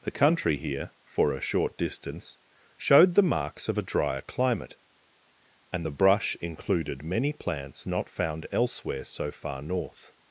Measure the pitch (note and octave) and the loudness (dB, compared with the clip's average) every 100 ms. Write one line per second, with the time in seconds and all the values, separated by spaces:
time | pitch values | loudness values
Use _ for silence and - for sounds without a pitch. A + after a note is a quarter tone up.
0 | - - C#3+ E3+ E2+ C#2+ D2+ C#2 D#2 _ | -6 2 2 4 0 0 -2 -4 -6 _
1 | _ - D2+ C2+ - F#2+ D#2 - E2 - | _ 2 2 2 -2 0 0 0 -4 -4
2 | D#2 D#2 - - _ _ _ _ - C#3+ | -8 -8 -10 -16 _ _ _ _ 6 6
3 | F3+ F3 F#3 E2 D2 - - G#2 F#2+ F2+ | 8 4 4 2 -2 -4 -2 -2 0 0
4 | D2 C2+ - - B2+ G#2 B1 - _ _ | 0 -2 -6 -2 0 0 -4 -16 _ _
5 | _ _ _ _ _ _ _ F2 D#2+ C#2+ | _ _ _ _ _ _ _ -4 -4 4
6 | F#2+ G#2 - - E2+ D#2+ - F2+ D2 C#2 | 4 4 0 -6 -8 -6 0 0 0 -6
7 | D#2+ F#2+ C#3+ - - D2+ C#2 - F#2 F2+ | -2 -2 -2 -2 -4 -4 -6 -8 -2 -2
8 | - - E2 D#2 - G2+ A#2+ - D#2+ C#2 | -2 -4 -2 -2 -2 0 0 -2 -6 -6
9 | - - D2+ - D2 C2+ D2 F2+ C#2+ - | -6 -4 -6 -4 -8 -6 -4 -4 -4 -12
10 | - _ _ | -20 _ _